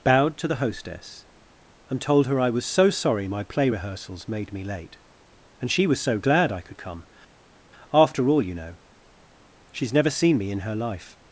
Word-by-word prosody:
Bowed 135 +4 +4
to 165 - -3
the 160 -2 -1
hostess 125 -5 -7 0.6
and 130 -2 -4
told 145 -1 +3
her 135 0 0
I 125 -1 +2
was 120 +1 -2
so 190 +1 +5
sorry 125 - -1
my 100 +2 -5
play 140 +4 0
rehearsals 100 -5 -6
made 105 -2 -7
me 95 -1 -9
late, 95 -4 -11 0.6
and 125 - -4
she 185 +2 +3
was 135 - +1
so 120 -6 -1
glad 150 - +3
I 95 - -7
could - - -20
come, 85 -2 -13 0.9
after 150 -4 +5
all, 145 0 +4
you 90 -6 -6
know. 85 0 -12 1.0
She's - - -5
never 150 +1 +4
seen 165 +2 +3
me 100 0 -4
in 100 0 -5
her 110 +2 -6
life." 110 -5 -7
125 Hz, 190 wpm, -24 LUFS, 100-145 Hz, 1.0 s, so